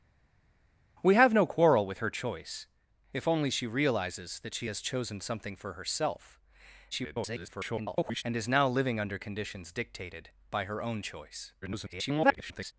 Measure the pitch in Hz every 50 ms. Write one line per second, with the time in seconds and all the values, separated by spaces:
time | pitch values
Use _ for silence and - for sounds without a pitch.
0 | _ _ _ _ _ _ _ _ _ _ _ _ _ _ _ _ _ _ _ -
1 | - 180 196 220 262 254 220 214 180 135 - - 170 165 139 110 101 95 95 -
2 | 117 104 - - - 123 92 80 - - - - - _ _ _ _ _ _ _
3 | _ _ - 135 - 165 165 147 143 135 - - 127 113 110 135 147 143 117 101
4 | 92 90 - - 90 85 - - - 113 - - 123 113 104 - - - - 127
5 | 120 - 104 98 - - 117 104 - 107 95 - - 101 87 90 90 - - -
6 | 156 139 92 - - - - _ _ _ _ - - - - - - _ - -
7 | 127 76 76 120 101 - - - 87 - - 101 92 - 117 104 107 101 - -
8 | 170 - 117 - - 123 117 117 104 117 131 139 143 127 123 131 131 131 117 110
9 | 104 101 98 95 - 107 101 104 104 - - 98 85 - - 120 117 - - -
10 | 98 87 82 82 - - _ _ _ _ - 104 95 95 107 107 - 117 117 107
11 | 92 - - 80 76 - - - - - _ _ - 92 101 107 - 98 - 92
12 | - 131 143 156 160 277 - - - - - - 95 - _